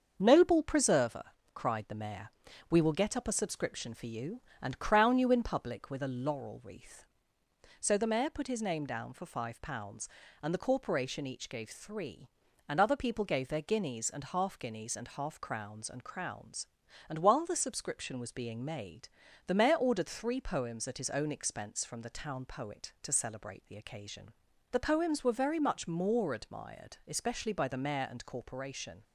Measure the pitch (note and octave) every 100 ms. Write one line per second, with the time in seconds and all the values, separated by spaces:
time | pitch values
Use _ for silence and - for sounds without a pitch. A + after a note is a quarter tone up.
0 | _ _ G3 D#4 F4 E4 - D#4 A#3+ D#3
1 | A#2+ - - _ _ - C3+ A2 G#2+ G#2+
2 | G#2+ G#2 A2+ _ - - - E3 D#3 D3+
3 | G#3 B3 - - G3 - D#3+ - A#2+ A#2
4 | A#2 A2+ C#3 B3 - - C3 - - G#3+
5 | A3+ B3+ B3+ B3 A3+ D3+ A#2+ G#2+ - C3+
6 | C#3 B2 C#3 C#3+ A2+ A#2 A2+ F#2 - -
7 | _ _ _ _ _ _ - - - G#3
8 | A3 A3 D4 - C#4 A#3+ G#3+ D#3+ C#3+ A#2
9 | A#2 B2 F3 - A#2 A2+ - B2+ G2+ C#3
10 | - - - - D3+ F3 - C4 - D#3
11 | C3 - C#3 A#2+ - A#2+ A2 - - G#3+
12 | D3 - - _ _ _ - D3 G#3+ C#4+
13 | B3 A3 G3+ D3 C3 D#3 D3+ G#3+ E3 A2+
14 | A#2 C#3+ C3+ E3 F#3+ - A#2+ A2 A2 G#2
15 | A#2+ - C#3+ - - A2+ G#2 G#2+ - B2
16 | - - E3 G#2+ - - - _ _ -
17 | - D#3 F3+ C4+ E4+ E4+ C4 - - -
18 | - B2+ A#2+ - A#2 A2+ C3+ D#3+ F#2+ E2
19 | - _ - - - F#3+ A#3+ E4 B3+ G3
20 | D#3+ - A#3 B3+ - D#3 A#2+ A2+ C3 B2
21 | B2+ C#3 D3+ C#3 - - G#2 - - A#2
22 | A#2 - D3+ C3 B2+ - A2 - - _
23 | - - A#2 G#2+ G#2 G2 _ G2+ - G#2+
24 | G#2 - G2 _ _ _ _ B3 - D#4
25 | E4+ D4 B3+ A3+ C4+ E4 C#4 - - E3+
26 | F#3+ A#3+ F3+ A2+ - G#2+ - - - -
27 | - - A#3+ A#3+ A3+ G3 C3+ C3 C#3+ C#3
28 | C3 A#2+ - B2 - C3 C3+ C3+ - F2+
29 | -